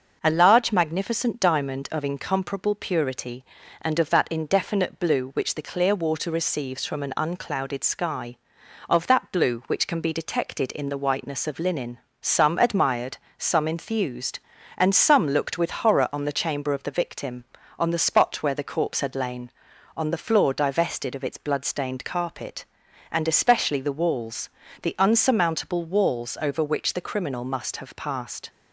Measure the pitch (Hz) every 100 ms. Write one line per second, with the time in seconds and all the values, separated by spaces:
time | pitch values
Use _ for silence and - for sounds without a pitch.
0 | _ _ 160 160 180 233 - 202 160 165
1 | - 233 240 - 180 156 139 135 139 156
2 | 139 139 - 190 185 196 208 208 - 175
3 | 139 127 127 123 _ - - - 160 156
4 | 156 170 - 160 151 196 - 202 185 -
5 | 170 139 131 139 - - - 180 180 202
6 | 160 156 175 165 - - 135 127 - 147
7 | 143 - 156 175 - 139 135 139 - -
8 | 170 135 120 123 _ _ - - - 170
9 | - 254 - 185 139 117 - - - 170
10 | 160 160 - 254 - - 131 - 143 139
11 | 139 131 147 139 - 143 180 160 120 123
12 | _ _ - - 151 170 233 196 143 120
13 | 123 - _ _ - 165 156 165 - 226
14 | 165 123 - - _ _ - - 190 196
15 | - 285 151 139 - - 170 - 226 165
16 | 131 147 143 - 170 147 143 139 - 131
17 | - - 131 123 - - - - 170 170
18 | - 214 - - 147 139 139 - 139 -
19 | 139 135 127 123 123 _ - - - -
20 | 156 156 - 220 151 127 139 139 170 -
21 | 131 131 131 - - 139 - - 131 131
22 | - 175 175 - 117 - - _ _ -
23 | - 165 156 156 - 233 - 143 139 139
24 | 170 135 113 110 - _ - - 170 -
25 | 196 226 - 220 170 165 - 175 165 196
26 | 185 120 120 - 151 139 151 151 - -
27 | - 208 165 127 123 131 - - 135 -
28 | 147 131 120 - - _ _